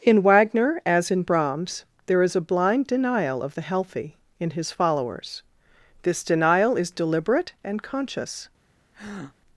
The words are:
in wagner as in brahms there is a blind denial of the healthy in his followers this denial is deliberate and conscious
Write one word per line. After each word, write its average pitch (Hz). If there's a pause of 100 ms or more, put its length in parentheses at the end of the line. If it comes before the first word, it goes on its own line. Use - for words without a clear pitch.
in 220
wagner 220
as 175
in 185
brahms 160 (220)
there 185
is 180
a 185
blind 185
denial 226
of 143
the 165
healthy 170 (220)
in 170
his 156
followers 143 (640)
this 175
denial 180
is 175
deliberate 170 (120)
and 202
conscious - (1080)